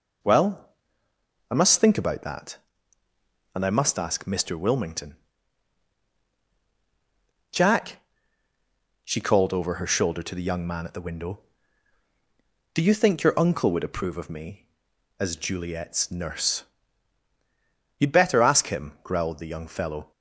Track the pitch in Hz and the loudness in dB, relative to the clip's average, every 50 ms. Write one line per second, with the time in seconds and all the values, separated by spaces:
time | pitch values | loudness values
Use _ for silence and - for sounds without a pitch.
0 | _ _ _ _ _ 101 107 131 180 208 190 - - _ _ _ _ _ _ _ | _ _ _ _ _ 6 6 6 6 4 -2 -6 -16 _ _ _ _ _ _ _
1 | _ _ _ _ _ _ _ _ _ _ 120 135 180 - - - - 220 208 - | _ _ _ _ _ _ _ _ _ _ 2 4 4 4 6 6 6 4 4 4
2 | 92 85 73 - - 78 73 - - - - - _ _ _ _ _ _ _ _ | -2 -2 -4 -4 -6 -10 -10 -10 -12 -16 -18 -18 _ _ _ _ _ _ _ _
3 | _ _ _ _ _ _ _ _ _ _ _ 95 95 95 101 131 139 - - - | _ _ _ _ _ _ _ _ _ _ _ -2 -2 2 2 2 0 0 -2 -2
4 | 85 82 - - - 95 98 92 - - 90 80 85 107 131 135 98 82 82 - | -4 -4 -6 -8 -6 -6 -4 -4 -4 -4 -6 -2 0 0 0 0 -2 -6 -8 -10
5 | 80 73 73 _ _ _ _ _ _ _ _ _ _ _ _ _ _ _ _ _ | -12 -12 -18 _ _ _ _ _ _ _ _ _ _ _ _ _ _ _ _ _
6 | _ _ _ _ _ _ _ _ _ _ _ _ _ _ _ _ _ _ _ _ | _ _ _ _ _ _ _ _ _ _ _ _ _ _ _ _ _ _ _ _
7 | _ _ _ _ _ _ _ _ _ _ - - 175 196 226 190 - - - _ | _ _ _ _ _ _ _ _ _ _ 0 2 2 2 2 0 -2 -8 -20 _
8 | _ _ _ _ _ _ _ _ _ _ _ _ _ _ _ _ _ _ _ _ | _ _ _ _ _ _ _ _ _ _ _ _ _ _ _ _ _ _ _ _
9 | _ - - 117 - - 110 98 95 90 95 92 85 87 87 85 87 85 - - | _ -6 -6 -4 2 4 4 4 4 4 0 -2 -2 -4 -4 -6 -4 -2 0 0
10 | 107 85 82 85 82 - 95 90 87 92 90 90 85 85 87 85 82 80 - 92 | 0 0 -2 -6 -8 -8 -8 -6 -4 -4 -4 -4 -4 -6 -6 -6 -8 -10 -10 -10
11 | 87 90 82 82 85 87 101 - _ _ _ _ _ _ _ _ _ _ _ _ | -10 -8 -8 -8 -8 -8 -10 -12 _ _ _ _ _ _ _ _ _ _ _ _
12 | _ _ _ _ _ _ _ _ _ _ _ _ _ _ _ - 165 196 214 - | _ _ _ _ _ _ _ _ _ _ _ _ _ _ _ 0 2 2 4 4
13 | - 208 175 - - 160 - - 165 175 170 - - 104 85 82 76 71 - - | 4 2 2 4 2 2 2 4 2 2 2 2 0 0 2 0 -4 -4 -6 -6
14 | 98 90 80 87 82 - 80 76 80 85 98 - _ _ _ _ _ _ _ _ | -6 -4 -4 -6 -10 -10 -10 -12 -12 -12 -14 -16 _ _ _ _ _ _ _ _
15 | _ _ _ _ 101 90 85 - - - 98 90 87 87 82 82 85 - - - | _ _ _ _ -4 -4 -4 -6 -6 -6 -6 -4 -6 -6 -6 -8 -8 -6 -4 -4
16 | - - 90 87 85 78 - - - - - - - _ _ _ _ _ _ _ | -4 -4 -4 -6 -6 -6 -6 -4 -2 -2 -2 -4 -8 _ _ _ _ _ _ _
17 | _ _ _ _ _ _ _ _ _ _ _ _ _ _ _ _ _ _ _ _ | _ _ _ _ _ _ _ _ _ _ _ _ _ _ _ _ _ _ _ _
18 | 143 139 - 175 180 180 - 120 117 131 143 - - - 98 69 71 71 - _ | 0 4 6 4 6 6 4 6 6 6 4 4 0 0 -6 -6 -6 -12 -16 _
19 | _ - 92 85 82 82 80 73 85 80 80 80 82 80 - - 87 80 78 76 | _ -2 -2 0 0 -2 -4 -6 -10 -8 -8 -8 -10 -8 -6 -6 -6 -6 -6 -8
20 | 73 _ _ _ | -12 _ _ _